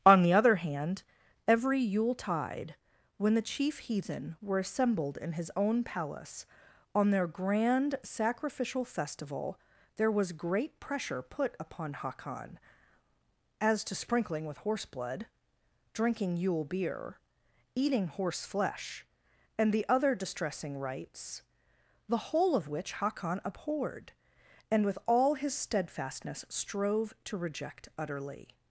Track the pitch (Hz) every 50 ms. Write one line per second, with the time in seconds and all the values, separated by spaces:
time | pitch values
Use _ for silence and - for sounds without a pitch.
0 | _ 196 196 185 175 175 175 202 220 240 214 170 170 156 143 143 147 165 190 -
1 | - _ _ _ _ _ _ _ _ - 226 226 247 269 269 269 254 208 190 214
2 | 220 233 254 - - - 175 156 131 - - - - - 147 _ _ _ _ _
3 | _ _ _ - 196 214 220 226 220 - - - 277 294 302 - - - 226 196
4 | - - 147 - - 156 160 _ 208 202 196 190 185 - - - 262 240 226 175
5 | 147 143 143 - - 170 156 165 165 - - 190 202 214 226 240 233 - - 180
6 | 160 143 151 - 135 - - - - _ - - - - - - _ _ _ 208
7 | 202 208 202 196 180 170 156 - 185 190 202 214 226 240 254 262 277 294 277 -
8 | - - - - 214 220 240 - - 285 - - 247 - - 262 247 - - -
9 | 147 147 - - 151 139 139 139 143 147 185 _ _ _ _ _ _ _ _ -
10 | 220 220 208 208 196 175 170 151 - 170 185 208 277 - _ _ - - 277 277
11 | - - 143 127 127 - - - 285 - - - 165 - - - 165 147 143 -
12 | - 131 - - - 147 - - 113 - - - _ - - _ _ _ _ _
13 | _ _ _ _ _ _ _ _ _ _ _ _ 214 214 220 208 - - 196 -
14 | - - 240 240 220 - 165 151 160 156 143 - - 208 220 208 - - - 131
15 | 123 123 131 175 214 - _ _ _ _ _ _ _ _ _ _ _ _ _ -
16 | 220 240 233 - 202 180 175 170 180 190 175 160 151 143 180 190 185 147 - 55
17 | 55 - - _ _ _ _ _ _ _ _ _ _ _ _ 254 269 302 277 220
18 | 190 160 - - 190 180 - - - - - 196 196 151 - - - - - -
19 | - _ _ _ _ _ _ _ _ _ _ - 220 220 208 220 208 - 247 262
20 | 285 277 254 180 190 - - - 180 147 - - - 143 139 139 135 131 131 151
21 | 165 - _ - - - - - _ _ _ _ _ _ _ _ _ _ _ _
22 | _ - 226 220 - - - 320 359 381 311 214 139 147 147 151 - - - -
23 | - 214 - - - 165 180 190 - 196 - - - 302 302 302 247 170 - -
24 | - - _ _ _ _ _ _ _ - - - _ _ 220 214 208 202 190 -
25 | _ - 233 240 262 285 302 254 285 285 - - - - - 202 175 - - -
26 | 135 131 - - - 156 139 - - _ - - - - - 202 202 202 214 220
27 | 226 214 - _ _ - 220 180 170 165 147 - 143 135 - - - - _ -
28 | 156 147 143 139 139 139 139 - - - _ _ _ _